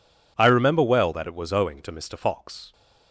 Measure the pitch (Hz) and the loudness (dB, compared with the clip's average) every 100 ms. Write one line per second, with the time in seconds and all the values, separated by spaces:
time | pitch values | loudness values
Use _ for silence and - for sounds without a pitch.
0 | _ _ _ - 117 123 135 160 120 123 | _ _ _ 2 4 6 2 2 2 2
1 | 90 80 80 85 82 98 90 73 - 80 | 2 -2 -10 -10 -4 -2 -2 -4 -14 -14
2 | - - 110 82 - - - _ _ _ | -14 -6 -6 -6 -16 -20 -20 _ _ _
3 | _ | _